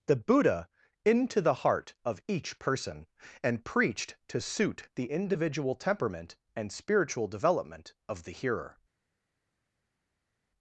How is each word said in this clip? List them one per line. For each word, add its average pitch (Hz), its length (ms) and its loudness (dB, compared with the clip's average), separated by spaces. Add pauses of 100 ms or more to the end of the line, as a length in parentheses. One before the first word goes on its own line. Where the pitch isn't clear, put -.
The 147 80 6
Buddha 127 520 4 (380)
into 233 360 4
the 151 200 4
heart 104 320 2 (100)
of 110 240 -4
each 185 300 -4
person, 85 480 -4 (380)
and 120 200 0
preached - 540 -2 (120)
to 123 120 -2
suit - 540 -2
the 127 160 -4
individual 156 640 -2
temperament 101 640 -4 (180)
and 107 180 -6
spiritual 151 540 0
development 101 680 -2 (160)
of 90 140 -6
the 92 80 -12
hearer. 107 480 -4 (1800)